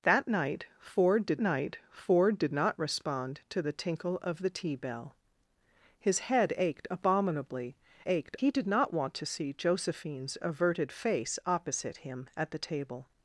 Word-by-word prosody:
That -, -, +6 dB
night -, -, 0 dB
Ford 195 Hz, +2 st, +4 dB
did -, -, +1 dB
night 200 Hz, -7 st, 0 dB
Ford 190 Hz, +2 st, +4 dB
did 150 Hz, -, +1 dB
not 145 Hz, +3 st, +1 dB
respond 140 Hz, -3 st, -2 dB
to 185 Hz, -, 0 dB
the 150 Hz, -3 st, -2 dB
tinkle 175 Hz, +2 st, -3 dB
of 175 Hz, -3 st, -3 dB
the 190 Hz, 0 st, 0 dB
tea 170 Hz, -4 st, -4 dB
bell. 125 Hz, -3 st, -8 dB, 0.8 s
His 195 Hz, -2 st, +3 dB
head 240 Hz, -7 st, +3 dB
ached 175 Hz, -5 st, -1 dB
abominably, 165 Hz, -9 st, 0 dB, 0.3 s
ached 180 Hz, -4 st, -1 dB
he 275 Hz, +2 st, +3 dB
did 265 Hz, -7 st, 0 dB
not 200 Hz, -3 st, +3 dB
want 135 Hz, -5 st, -1 dB
to 155 Hz, -, -5 dB
see 150 Hz, -1 st, -3 dB
Josephine's 160 Hz, -4 st, -2 dB
averted 170 Hz, -1 st, +1 dB
face 230 Hz, -, -1 dB
opposite 170 Hz, -6 st, -1 dB
him 130 Hz, -1 st, -11 dB
at 155 Hz, 0 st, -3 dB
the 155 Hz, -, -6 dB
table. 135 Hz, -6 st, -6 dB
165 Hz, 160 wpm, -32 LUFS, 140-185 Hz, 0.8 s, That